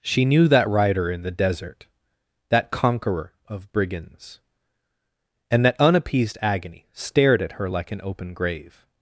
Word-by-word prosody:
She 130 Hz, -, +1 dB
knew 155 Hz, +5 st, +6 dB
that 130 Hz, -8 st, +5 dB
rider 100 Hz, -4 st, +1 dB
in 90 Hz, -1 st, -6 dB
the 90 Hz, 0 st, -7 dB
desert, 90 Hz, -1 st, -4 dB, 0.6 s
that 115 Hz, 0 st, +2 dB
conqueror 115 Hz, -10 st, -2 dB
of 100 Hz, -1 st, -13 dB
brigands. 95 Hz, -5 st, -6 dB, 1.1 s
And 120 Hz, +1 st, +3 dB
that 125 Hz, -, +4 dB
unappeased 145 Hz, -8 st, +2 dB
agony 95 Hz, -5 st, -4 dB
stared 135 Hz, -5 st, +3 dB
at -, -, -6 dB
her 95 Hz, -2 st, -6 dB
like 90 Hz, -1 st, -6 dB
an 100 Hz, -, -8 dB
open 95 Hz, -2 st, -10 dB
grave. 85 Hz, -3 st, -7 dB
100 Hz, 145 wpm, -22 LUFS, 90-120 Hz, 1.1 s, knew